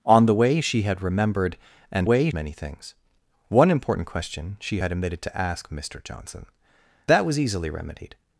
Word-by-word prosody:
On 115 +1 +8
the 110 -2 +4
way 125 +8 +4
she 120 -5 0
had 95 -2 -3
remembered 95 0 -1 0.3
and 95 +2 -1
way 130 +7 +3
many 75 -1 -7
things: 75 -3 -13 0.5
one - - +7
important - - -1
question 90 +7 -8
she 105 -3 -4
had 90 -1 -3
omitted 90 -1 -5
to - - -8
ask 85 -2 -5
Mister 75 -2 -10
Johnson; - - -14 0.6
that - - +6
was 155 -3 -1
easily 100 - -2
remedied. - - -12
95 Hz, 170 wpm, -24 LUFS, 90-115 Hz, 0.6 s, On